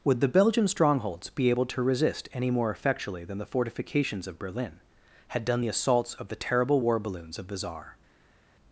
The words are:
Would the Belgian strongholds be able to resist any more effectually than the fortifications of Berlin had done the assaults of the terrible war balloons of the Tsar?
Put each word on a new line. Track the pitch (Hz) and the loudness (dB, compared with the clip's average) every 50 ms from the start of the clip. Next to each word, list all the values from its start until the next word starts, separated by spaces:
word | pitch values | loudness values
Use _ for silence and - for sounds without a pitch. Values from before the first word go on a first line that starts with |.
| _ | _
Would | 143 131 120 | 2 4 4
the | 139 | 2
Belgian | 127 - 185 202 226 220 240 214 | 4 6 6 6 6 4 4 2
strongholds | 185 - - 165 147 143 127 104 104 85 90 - - | 0 2 2 4 4 4 2 0 -4 -6 -6 -12 -10
be | _ - 127 123 | _ 2 2 4
able | 120 120 127 | 4 2 0
to | 123 - 131 | -2 -2 -2
resist | 123 131 131 123 151 120 85 - - - | 0 0 2 2 2 0 0 -4 -12 -10
any | - 127 123 127 | -6 -4 -2 0
more | 123 123 117 110 | 0 0 0 -2
effectually | 104 - - 139 131 - - 104 92 87 85 | -2 0 0 -2 -2 0 -4 -8 -8 -8 -8
than | 92 98 | -8 -8
the | 101 - | -8 -8
fortifications | - - 127 123 117 - - 107 - - 147 139 - 110 98 90 | -4 -2 -2 -2 -2 -4 -8 -10 -2 0 0 0 0 -4 -6 -8
of | 95 85 | -8 -10
Berlin | - 104 95 90 117 127 92 80 - _ _ _ _ _ _ _ - _ | -8 -10 -8 -6 -6 -6 -8 -10 -18 _ _ _ _ _ _ _ -20 _
had | _ - 120 110 | _ -6 -2 0
done | 123 120 | 0 0
the | 120 120 113 | 0 0 0
assaults | 101 - - 135 123 123 117 - - | -2 0 2 4 4 4 2 -2 -10
of | - 117 | -12 -10
the | 98 110 | -10 -8
terrible | - - - 127 123 123 127 147 135 | -8 -4 0 2 2 4 4 2 2
war | 117 117 117 110 | 4 2 2 0
balloons | 104 110 92 87 82 80 82 - | 0 -4 -6 -6 -10 -10 -10 -12
of | 95 | -8
the | 92 101 | -8 -8
Tsar? | 95 101 87 82 78 76 - - _ _ _ _ _ _ _ _ _ _ _ _ _ _ _ | -6 -6 -6 -8 -10 -14 -16 -20 _ _ _ _ _ _ _ _ _ _ _ _ _ _ _